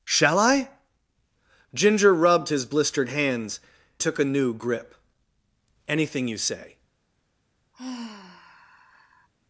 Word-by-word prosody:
"Shall 160 +4 +4
I?" 265 +4 +3 1.0
Ginger 205 -1 +5
rubbed 175 -1 +3
his 145 -4 -2
blistered 145 0 -1
hands 130 -7 -3 0.4
took 160 -1 -2
a 145 - +2
new 135 -4 -1
grip. 115 +1 -7 0.9
"Anything 150 -3 -2
you 110 -3 -7
say." - - -5
145 Hz, 90 wpm, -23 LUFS, 125-175 Hz, 1.0 s, Ginger